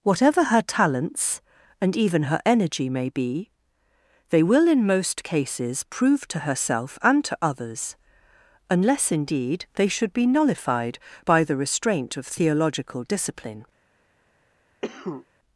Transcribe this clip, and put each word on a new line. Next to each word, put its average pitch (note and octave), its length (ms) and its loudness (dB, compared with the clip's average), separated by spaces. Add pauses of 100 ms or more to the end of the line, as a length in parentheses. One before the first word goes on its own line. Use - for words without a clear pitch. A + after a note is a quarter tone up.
Whatever C4+ 420 4
her A3+ 180 2
talents - 800 -2 (360)
and F#3 160 2
even F3+ 280 2
her C#3+ 200 -2
energy F#3 460 0
may B2+ 200 -4
be, C3 420 -4 (800)
they E3 100 4
will B3+ 260 4
in C4 200 4
most F#3+ 360 -2
cases B2+ 680 -4
prove C4+ 380 0
to E3+ 100 -6
herself C3 640 -4
and C#4 200 4
to - 160 -6
others, B2 560 -6 (720)
unless G3 440 2
indeed C#3+ 640 -2
they G3 120 2
should G3 260 -2
be A#3+ 120 0
nullified D#3+ 720 0 (280)
by E3 180 6
the D3+ 140 0
restraint C#3+ 600 -2
of C3+ 80 -10
theological D3+ 760 -2
discipline. A#2 640 -8 (1900)